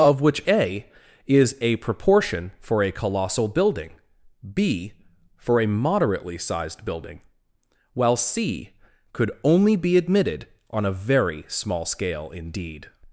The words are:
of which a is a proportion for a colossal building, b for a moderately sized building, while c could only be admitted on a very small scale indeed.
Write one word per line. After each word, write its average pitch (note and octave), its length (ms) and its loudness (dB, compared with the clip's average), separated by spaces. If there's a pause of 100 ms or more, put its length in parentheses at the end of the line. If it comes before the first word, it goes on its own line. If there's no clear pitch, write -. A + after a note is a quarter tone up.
of C#3 120 2
which D3 260 2
a C3 420 0 (360)
is C3+ 360 4
a A#2 160 2
proportion A2 800 0
for G#2+ 240 0
a G2 80 0
colossal G2 560 -2
building, C3+ 440 0 (600)
b G#2+ 400 -2 (440)
for A#2+ 240 0
a A2 60 2
moderately G#2+ 720 0
sized E2 480 -8
building, E2 360 -8 (720)
while A#2+ 240 2
c B2 540 -6 (420)
could A2+ 180 0 (120)
only G3 320 4
be F3 220 2
admitted F3 500 0 (240)
on G#2 140 -2
a G2 60 0
very F#2+ 560 0
small F2 380 -6
scale D#2+ 460 -6
indeed. E2 580 -10 (240)